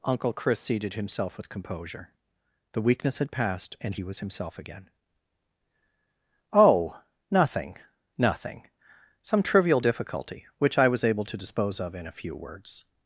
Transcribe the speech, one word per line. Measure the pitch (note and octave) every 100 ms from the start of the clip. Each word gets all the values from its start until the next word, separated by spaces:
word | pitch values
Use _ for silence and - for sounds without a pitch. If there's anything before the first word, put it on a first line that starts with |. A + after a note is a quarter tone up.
Uncle | - B2+ B2
Chris | - C3+ A#2
seated | - A2 G2+
himself | A2 G2+ - F#2+ -
with | -
composure. | G2+ - E2+ E2+ - - _ _ _ _ _ _
The | A2+
weakness | A2 B2 C3+ -
had | C#3+
passed, | - A2 F#2 - -
and | A#2
he | G2
was | F2+ G2
himself | G2 - F2 -
again. | - D#2+ F#2 _ _ _ _ _ _ _ _ _ _ _ _ _ _ _ _
"Oh, | G#3 G#3 F#2+ D#2+ - _ _ _
nothing, | F#3+ D#3 - C#2+ F#2 - _ _ -
nothing. | A#2+ - - - _ _ _ - _ _
Some | - G#3
trivial | G3 G3+ F3 C3+
difficulty, | A#2 - - - - - - _
which | C#3+ -
I | C3
was | B2
able | A#2 G#2+
to | G2+ G#2
dispose | F#2+ - G2+ G2
of | F2+
in | F2+ E2
a |
few | - F2
words." | D#2+ D2+ F2 - - - _